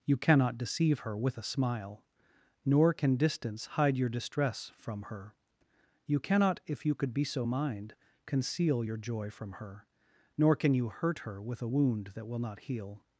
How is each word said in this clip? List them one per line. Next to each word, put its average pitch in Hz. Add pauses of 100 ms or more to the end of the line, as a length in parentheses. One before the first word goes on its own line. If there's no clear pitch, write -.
You 139
cannot 127
deceive 143
her 110
with 123
a 110
smile, 117 (640)
nor 151
can 135
distance 120
hide 143
your 127
distress 120
from 104
her; 104 (720)
you 143
cannot, 196
if 147
you 147
could 131
be 139
so 127
mind, 117 (320)
conceal 135
your 110
joy 107
from 101
her, 101 (500)
nor 151
can 143
you 123
hurt 165
her 101
with 117
a 120
wound 120
that 110
will 120
not 113
heal. 104 (180)